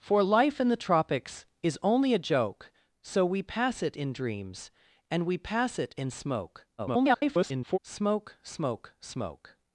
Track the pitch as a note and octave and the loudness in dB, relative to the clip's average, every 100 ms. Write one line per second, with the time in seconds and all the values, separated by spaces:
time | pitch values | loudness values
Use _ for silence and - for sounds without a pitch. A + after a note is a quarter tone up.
0 | - G#3 F#3+ G#3+ C#4+ C4+ B3 A#3 - E3 | 2 2 6 4 4 2 0 0 4 4
1 | - C3+ - - - _ E3+ C3+ F#3+ B3 | 4 -2 -4 -18 -20 _ -2 0 2 4
2 | C4+ A3 - C#3+ G#2+ - - _ _ _ | 4 2 2 2 2 -4 -20 _ _ _
3 | - G3 F3+ G3 F#3+ A3 B3 A3+ D#3+ - | -2 2 2 0 -2 -2 -2 -2 -4 -2
4 | C#3 B2 B2+ G#2 F#2+ F#2 - _ _ _ | -6 -2 -4 -4 -8 -12 -18 _ _ _
5 | _ E3+ E3+ F3+ - A3 B3 - B2+ - | _ -2 0 -2 -2 -2 -2 -2 -6 -4
6 | C3+ - C#3+ A#2+ F2 - _ - G#2 A#3 | -6 -6 -4 -4 -4 -14 _ -8 -2 2
7 | C4+ B3 D4 - - C3 B2 F#3+ - - | 4 2 2 0 -2 -4 -2 -4 -4 -4
8 | G#3 G#3 - - - - C#3 A2+ - _ | -2 -2 -6 -20 -16 -4 -4 -4 -10 _
9 | - C3 F#2+ C#2+ - _ _ | -12 -8 -8 -10 -20 _ _